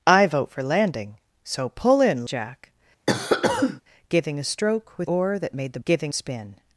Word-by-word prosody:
"I 190 Hz, +3 st, +10 dB
vote 145 Hz, -8 st, -1 dB
for 135 Hz, -, -7 dB
landing; 130 Hz, -, 0 dB, 0.3 s
so 130 Hz, -2 st, -4 dB
pull 260 Hz, -, +4 dB
in, 130 Hz, -, +3 dB
Jack, -, -, -8 dB, 1.4 s
giving 160 Hz, -4 st, 0 dB
a 145 Hz, -, -6 dB
stroke 215 Hz, +9 st, -1 dB
with 175 Hz, -1 st, -4 dB
oar 185 Hz, +4 st, 0 dB
that 170 Hz, -6 st, -6 dB
made 135 Hz, -1 st, -6 dB
the -, -, -8 dB
giving 155 Hz, -2 st, 0 dB
spin. 110 Hz, -10 st, -6 dB
155 Hz, 160 wpm, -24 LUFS, 130-195 Hz, 1.4 s, I